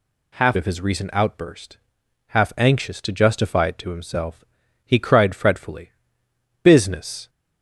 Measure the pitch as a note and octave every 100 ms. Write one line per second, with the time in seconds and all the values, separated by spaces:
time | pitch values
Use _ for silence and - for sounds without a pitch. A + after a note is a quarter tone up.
0 | _ _ _ - B2+ F#2+ F#2 F2 G2 F#2+
1 | G2 G2 G#2+ - E2+ - - - _ _
2 | _ _ _ A2+ G2+ - B2 C3+ - -
3 | - F#2+ G#2+ - G#2+ F#2 E2+ - F2+ E2+
4 | D#2+ E2+ E2 - _ _ _ _ _ A#2+
5 | - B2 G2+ F#2 G#2+ F#2+ - D2+ - _
6 | _ _ _ _ _ _ F3 D3+ F#2 D#2+
7 | - - - _ _ _